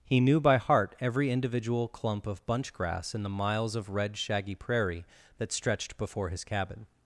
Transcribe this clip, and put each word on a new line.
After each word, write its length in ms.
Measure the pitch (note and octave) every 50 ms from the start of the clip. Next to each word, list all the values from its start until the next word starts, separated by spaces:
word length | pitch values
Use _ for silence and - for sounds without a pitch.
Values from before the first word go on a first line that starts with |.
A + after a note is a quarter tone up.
| _
He 160 | - C3+ B2+
knew 220 | B2+ C3 D3 D#3+
by 160 | C#3+ D3 C3
heart 380 | A#2+ - - D3+ A#2 G2 - - -
every 300 | B2 B2 A#2 C3+ C#3+ C3+
individual 580 | B2 C3 B2+ B2 A#2 B2 A2 A2+ A#2+ A#2+ A#2+
clump 380 | A2+ - - - A2 G#2 G#2 -
of 200 | A2 G2+ - _
bunch 260 | - A#2 B2 C3+ - -
grass 400 | - F#2 E2+ E2+ F2 E2+ - -
in 80 | A2
the 80 | G2+ G2
miles 460 | G2 G2 G2+ G#2 G#2+ A2 A2+ A2 G#2
of 140 | A#2 G2+ G2+
red 280 | G2 G2+ G2+ G#2 G#2
shaggy 380 | - - - G#2+ G2+ F#2+ G2+ F#2+
prairie 500 | - - - A#2+ A#2 G#2+ F#2 E2+ E2+ E2+ _ - - - _ _
that 140 | _ A2+ -
stretched 440 | - - - B2+ G#2 - - - -
before 320 | - G#2+ - - A2 G2 E2+
his 140 | F#2 F#2 -
cabin. 440 | - G#2+ G2+ F#2+ F#2+ G2+ A2 A2 _ _ _ _